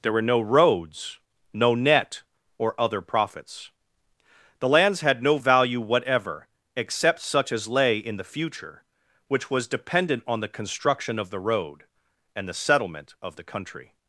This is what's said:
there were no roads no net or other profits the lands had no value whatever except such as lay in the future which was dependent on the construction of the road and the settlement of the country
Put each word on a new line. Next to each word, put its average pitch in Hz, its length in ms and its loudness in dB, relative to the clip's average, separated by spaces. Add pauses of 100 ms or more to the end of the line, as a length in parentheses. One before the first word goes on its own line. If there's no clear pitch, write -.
there 110 120 -2
were 113 80 2
no 117 200 2
roads 107 760 2 (340)
no 117 220 4
net 131 460 2 (360)
or 113 220 -4
other 113 220 -2
profits - 720 -4 (880)
the 131 100 -2
lands 180 320 4
had 135 200 0
no 147 160 2
value 127 440 4
whatever 113 680 -2 (280)
except 160 440 0
such - 320 -2
as 107 160 -6
lay 123 300 2
in 107 180 -8
the 95 80 -10
future - 600 -10 (440)
which 135 220 -2
was 127 160 0
dependent 151 600 -2
on 117 140 -2
the 107 80 -6
construction 117 680 -4
of 95 120 -8
the 98 100 -8
road 92 440 -4 (500)
and 98 140 -8
the 87 60 -10
settlement 92 680 -2
of 90 160 -10
the - 80 -16
country 78 480 -12 (160)